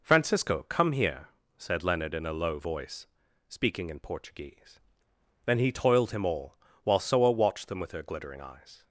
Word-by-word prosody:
"Francisco, 160 Hz, +5 st, +4 dB
come 170 Hz, -2 st, +3 dB
here," 135 Hz, -, 0 dB, 0.3 s
said 85 Hz, -, -3 dB
Leonard 85 Hz, -3 st, -1 dB
in 80 Hz, 0 st, -4 dB
a 80 Hz, -, -4 dB
low 80 Hz, -1 st, -2 dB
voice, 80 Hz, +2 st, -7 dB, 0.4 s
speaking 90 Hz, -3 st, -2 dB
in 75 Hz, -3 st, -10 dB
Portuguese. 70 Hz, -, -12 dB, 0.7 s
Then 120 Hz, 0 st, +3 dB
he 130 Hz, +1 st, +3 dB
toiled 125 Hz, -3 st, +4 dB
him 105 Hz, -3 st, -3 dB
all, 85 Hz, -, -3 dB, 0.3 s
while 100 Hz, -2 st, +4 dB
Soa 125 Hz, +3 st, +5 dB
watched 110 Hz, -3 st, +1 dB
them 100 Hz, -, -7 dB
with 85 Hz, -, -7 dB
her -, -, -7 dB
glittering 70 Hz, 0 st, -10 dB
eyes. -, -, -17 dB
100 Hz, 170 wpm, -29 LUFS, 80-125 Hz, 0.7 s, Soa